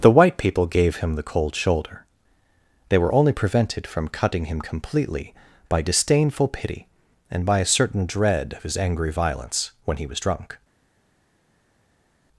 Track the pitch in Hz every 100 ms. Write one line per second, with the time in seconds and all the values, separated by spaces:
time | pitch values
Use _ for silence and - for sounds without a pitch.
0 | 120 123 180 - 95 90 87 90 87 -
1 | 85 78 - 85 76 - - 80 - -
2 | _ _ _ _ _ _ _ _ _ 95
3 | 85 131 147 - 101 120 110 - - -
4 | 78 - 107 90 78 80 - 80 - 151
5 | - 73 - - - _ _ 85 80 85
6 | - 147 151 - 139 - - - - _
7 | _ _ _ 90 90 101 92 - 127 101
8 | 90 101 104 85 69 - 82 - 92 82
9 | 80 80 85 67 60 - - _ - 73
10 | 71 - 98 85 - - _ _ _ _
11 | _ _ _ _ _ _ _ _ _ _
12 | _ _ _